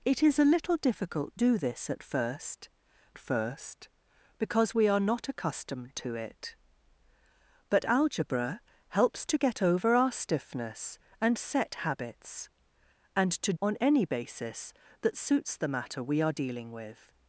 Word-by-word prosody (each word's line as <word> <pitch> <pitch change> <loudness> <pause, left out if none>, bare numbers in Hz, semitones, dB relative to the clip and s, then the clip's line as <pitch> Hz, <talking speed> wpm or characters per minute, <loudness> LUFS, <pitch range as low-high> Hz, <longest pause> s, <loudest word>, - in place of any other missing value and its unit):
It 265 +3 +2
is 300 -1 +6
a 295 - +8
little 335 +3 +4
difficult 195 - -2
do 240 -1 +4
this 125 -10 -4
at - - -4
first - - -4 0.5
first, 115 +4 -5 0.5
because 225 0 +2
we 220 -2 +5
are 200 0 +4
not 230 +6 0
accustomed 140 - -5
to 120 -2 -5
it; 455 - -9 1.1
but - - +4
algebra 180 - +1 0.3
helps - - +2
to 305 - +2
get 265 -7 0
over 180 +6 +4
our 255 +2 +6
stiffness 125 - -4 0.2
and 230 0 +4
set 275 - -2
habits - - -6 0.7
and 190 -2 +3
to 195 +3 +1
on 210 +1 +1
any 275 -1 +5
basis 120 -5 -6 0.3
that 450 -1 +1
suits 285 -1 0
the 155 - -2
matter 130 0 -4
we 145 +5 0
are 155 0 +2
dealing 120 -5 -6
with. 110 - -14
200 Hz, 140 wpm, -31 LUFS, -, 1.1 s, a